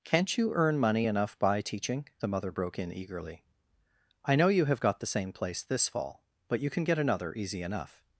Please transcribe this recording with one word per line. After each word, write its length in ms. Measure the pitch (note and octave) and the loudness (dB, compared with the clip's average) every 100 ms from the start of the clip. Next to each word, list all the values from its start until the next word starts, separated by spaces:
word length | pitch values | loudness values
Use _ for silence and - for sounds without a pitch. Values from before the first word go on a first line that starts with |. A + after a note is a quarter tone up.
"Can't 340 | - E3 F#3+ - | 2 2 2 0
you 160 | A3+ | 0
earn 240 | - D#3+ D3+ | 4 4 4
money 300 | A2+ A2 | 2 4
enough 320 | A2+ G#2 G#2 - | 2 0 -2 2
by 220 | G2 G#2 | 2 2
teaching?" 480 | - G#2 - C3 D3 _ | -2 -6 -4 -6 -8 _
the 80 | G#2 | -4
Mother 240 | G2 F#2+ | -2 -4
broke 260 | E2+ F2+ - | -4 -4 -4
in 140 | F2 | -6
eagerly. 520 | F2+ F#2 F2+ E2 E2 _ _ _ _ _ _ _ _ | -8 -8 -8 -8 -12 _ _ _ _ _ _ _ _
"I 120 | - C#3 | 2 4
know 120 | F3 | 6
you 180 | G3 C#3+ | 4 2
have 140 | C#3 | 2
got 200 | G#2+ - | 2 0
the 60 | A2 | -4
same 260 | G#2+ F#2+ | -4 -4
place 300 | - F#2 F2 | -6 -6 -6
this 260 | - C3 - | -6 -4 -2
fall 360 | A2 C2+ - _ _ _ | -4 -6 -10 _ _ _
but 120 | A#2 | -2
you 100 | C#3+ | -2
can 140 | - | -2
get 140 | E3 D#3+ | 0 0
another 360 | C#3+ F#2 F2 | 2 0 -2
easy 300 | - G2 G2 | -6 -6 -6
enough." 420 | F2 G2+ C#2 - _ | -6 -6 -8 -14 _